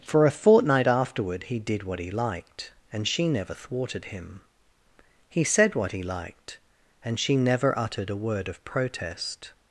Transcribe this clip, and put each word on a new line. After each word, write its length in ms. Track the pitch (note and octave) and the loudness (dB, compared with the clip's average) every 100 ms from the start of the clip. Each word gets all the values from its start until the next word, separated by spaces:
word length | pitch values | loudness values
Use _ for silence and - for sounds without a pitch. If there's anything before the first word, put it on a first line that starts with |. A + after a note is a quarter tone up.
For 220 | - D#3 | 2 6
a 60 | D3+ | 6
fortnight 560 | - G#3+ A3 C#3+ C3+ B2+ | 6 8 8 8 4 6
afterward 560 | B2 C3 - F#2+ F2+ | 4 2 -2 -4 -6
he 160 | - A#2+ | -6 -6
did 240 | A2 G#2 | -2 -4
what 160 | F#2+ F2+ | -2 -6
he 120 | F2 | -4
liked, 640 | G#2 A#2+ E2+ - - - _ _ | -4 -2 -4 -10 -16 -16 _ _
and 160 | G#2+ G#2+ | -6 -2
she 200 | - E3+ | 0 0
never 260 | C3 F#2 | 0 -2
thwarted 520 | - - B2 B2+ - | -10 -8 -6 -6 -8
him; 360 | - G2 F2 F#2+ _ _ _ _ _ _ _ _ _ | -10 -12 -12 -16 _ _ _ _ _ _ _ _ _
he 140 | E3+ | -2
said 320 | D3+ - G#3+ | 2 4 4
what 160 | C3 F#2 | 2 -2
he 120 | F#2+ | -4
liked, 540 | F2+ F2+ E2+ _ - - _ _ _ _ | -6 -6 -8 _ -20 -20 _ _ _ _
and 140 | A#2 A2+ | -6 -4
she 160 | - | 0
never 420 | C#3 B2 B2 C#3 A#2 | 2 2 2 2 0
uttered 320 | A2+ - G2 | -4 -4 -6
a 60 | |
word 340 | G2+ A2+ G#2 F#2 | -4 -4 -4 -4
of 140 | F2 | -10
protest. 840 | - C3+ B2+ - E2+ E2+ - - - _ _ | -8 -4 -4 -6 -10 -8 -10 -10 -18 _ _